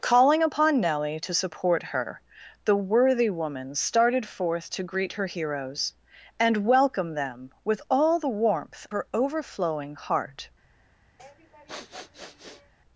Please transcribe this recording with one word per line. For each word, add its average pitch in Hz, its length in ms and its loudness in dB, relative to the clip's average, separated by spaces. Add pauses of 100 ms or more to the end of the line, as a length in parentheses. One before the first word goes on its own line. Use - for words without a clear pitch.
Calling 269 400 6
upon 302 400 2
Nelly 151 400 0
to - 120 -6
support 175 500 0
her, - 380 -6 (440)
the 208 100 4
worthy 233 540 2
woman 147 460 -6
started 233 520 2
forth 170 440 -4
to 190 120 -6
greet 190 300 -4
her 196 140 -4
heroes, 147 680 -6 (460)
and 226 260 2
welcome 240 480 4
them 131 400 -6 (100)
with 214 260 -2
all 311 300 4
the 311 80 -2
warmth 208 640 -2
her 208 220 -4
overflowing 175 840 -4
heart. 139 540 -6 (2500)